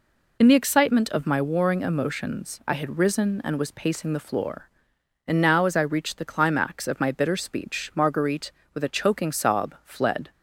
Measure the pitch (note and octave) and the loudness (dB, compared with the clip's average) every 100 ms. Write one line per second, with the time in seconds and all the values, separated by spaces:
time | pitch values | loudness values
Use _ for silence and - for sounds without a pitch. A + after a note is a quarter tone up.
0 | _ _ _ _ A#3 C#4 - C#4+ C#4+ A#3 | _ _ _ _ 8 8 6 2 4 2
1 | A3 D3+ D3 C#3 C#3+ E3 F3+ F3+ F3+ D#3 | 2 -2 0 0 0 2 2 0 0 0
2 | B2+ - - - - - - C#3+ D3+ D3+ | -2 -4 -6 -8 -10 -12 -6 -6 -6 0
3 | F#3+ G3+ G#3 G3 - D3+ D3 - E3 D#3+ | 0 2 -2 -2 -4 -4 -4 -4 -4 -4
4 | D#3+ D3 - B2 - - - _ _ _ | -4 -6 -4 -4 -4 -8 -16 _ _ _
5 | _ _ - E3 E3 E3 F#3 E3+ D3+ D#3 | _ _ -2 2 4 4 2 0 0 -2
6 | - - E3 - D#3 D3 - - - - | -6 -10 -8 0 2 2 -2 -4 -8 -2
7 | C3+ C3+ D3 F#3 - - - - - - | -2 0 -2 -2 -6 -10 -8 -10 -8 0
8 | D3+ D3 D3 D3+ - _ _ D3 C#3+ - | 0 0 -2 -4 -10 _ _ -6 -4 0
9 | G3+ G#3+ E3 - A#2+ G#2 G2 - _ - | 0 0 -4 0 2 2 -2 -10 _ -2
10 | B2 - - _ | 0 0 -8 _